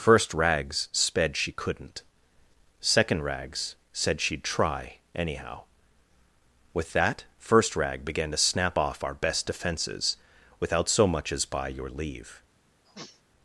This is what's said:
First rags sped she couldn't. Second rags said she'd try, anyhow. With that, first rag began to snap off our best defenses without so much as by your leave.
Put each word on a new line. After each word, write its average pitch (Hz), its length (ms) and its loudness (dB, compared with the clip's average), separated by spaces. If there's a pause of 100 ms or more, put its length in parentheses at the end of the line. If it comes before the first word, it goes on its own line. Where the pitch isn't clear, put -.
First 113 320 6
rags 78 580 0
sped - 460 0
she - 140 -2
couldn't. - 500 -8 (800)
Second 107 420 2
rags 67 540 -6 (180)
said - 260 0
she'd - 240 -2
try, 69 520 -2 (200)
anyhow. 67 500 -6 (1080)
With 85 200 -4
that, 87 320 2 (120)
first - 380 4
rag 67 280 -2
began 78 280 -4
to 73 60 -4
snap - 420 2
off 76 260 0
our 71 100 -6
best - 320 -2
defenses - 680 -4 (420)
without 85 300 0
so 110 180 4
much 78 280 -2
as 67 100 -2
by 69 240 -4
your 65 220 -8
leave. 64 500 -8 (1040)